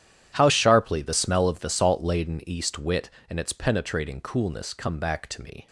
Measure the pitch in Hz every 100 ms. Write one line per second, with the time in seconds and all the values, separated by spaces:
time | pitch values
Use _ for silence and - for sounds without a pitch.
0 | _ _ _ - 143 - 113 113 - 82
1 | 71 80 - 92 90 85 78 - 92 90
2 | 82 87 80 80 - 85 - - 73 87
3 | - - _ 85 78 - - 104 - 85
4 | 73 67 - 127 101 64 - - 95 78
5 | 82 78 - - - - -